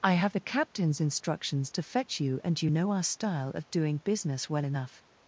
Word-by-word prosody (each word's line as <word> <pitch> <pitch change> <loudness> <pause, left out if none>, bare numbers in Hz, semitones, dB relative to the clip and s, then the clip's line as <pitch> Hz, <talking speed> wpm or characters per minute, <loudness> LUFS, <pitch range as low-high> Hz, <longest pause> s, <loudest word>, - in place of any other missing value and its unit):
I 190 -1 +7
have 195 +3 +3
the 200 -1 -1
captain's 195 - 0
instructions 145 -2 0
to 180 - -1
fetch 250 - -1
you, 130 -2 0
and 165 -3 +1
you 155 - +3
know 165 +6 +3
our 190 -3 +1
style 165 -8 0
of 155 - -7
doing 155 -4 +1
business 160 -6 -1
well 150 -2 -1
enough." 135 -2 -4
160 Hz, 205 wpm, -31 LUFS, 145-190 Hz, -, I